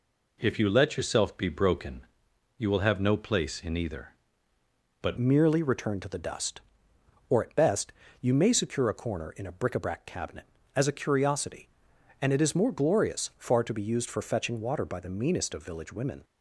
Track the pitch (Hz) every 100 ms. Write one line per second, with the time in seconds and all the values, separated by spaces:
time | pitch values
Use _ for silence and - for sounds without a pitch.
0 | _ _ _ _ 110 - 104 110 147 -
1 | - 117 98 - 92 80 98 87 78 64
2 | - _ _ _ _ _ 107 98 107 95
3 | 98 104 - 101 76 - 82 82 85 69
4 | - _ _ _ _ _ _ _ _ _
5 | 92 90 123 143 160 156 147 117 113 98
6 | 98 90 80 - - - _ _ _ _
7 | _ _ _ 123 - - 151 101 - _
8 | - - 123 135 202 240 - - 117 95
9 | 120 92 80 - 95 90 - - 90 85
10 | - 90 80 - - _ _ - 143 139
11 | - 139 139 143 - - - _ _ _
12 | _ _ 135 139 151 165 247 170 143 208
13 | 117 - - _ - 120 113 107 101 117
14 | 117 110 - 120 - 117 113 143 85 90
15 | 90 95 135 185 - 80 85 82 80 107
16 | 131 69 - _